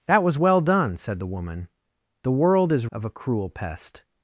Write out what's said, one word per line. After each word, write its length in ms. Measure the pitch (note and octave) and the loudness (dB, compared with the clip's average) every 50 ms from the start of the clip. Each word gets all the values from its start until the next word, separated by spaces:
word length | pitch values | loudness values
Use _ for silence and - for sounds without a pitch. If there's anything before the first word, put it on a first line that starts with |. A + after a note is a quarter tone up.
| _ | _
That 160 | - F#3 G#3+ F3+ | 4 2 4 4
was 160 | F3 D3 C#3+ | 2 2 2
well 220 | E3+ F#3 F#3 F#3 | 4 4 4 4
done," 360 | D#3+ F3 F#3+ G3 E3 A2 F2 | 4 4 2 2 2 0 -4
said 240 | E2+ - - G2+ F2 | -6 -6 -6 -6 -6
the 60 | F#2+ | -6
woman." 420 | F#2 F#2+ F#2 F2 F2 E2 F2 F2 - _ _ _ _ _ _ _ _ _ _ | -6 -6 -6 -6 -6 -8 -10 -10 -12 _ _ _ _ _ _ _ _ _ _
The 100 | - C3 | -4 -2
world 400 | C3 C3 D#3+ F3+ F#3+ F#3+ F#3 E3+ | 0 2 4 4 4 4 4 2
is 140 | D#3 C3 A#2 A#2 | 2 0 0 -4
of 140 | - A2 G#2+ | -6 -6 -8
a 60 | A2 | -8
cruel 380 | _ - - C3+ A#2+ G#2+ G2 F2 | _ -8 -4 -2 -2 -2 -2 -6
pest." 560 | _ - G2+ E2+ D#2 - - - - - _ _ _ _ | _ -8 -8 -8 -8 -10 -14 -16 -18 -20 _ _ _ _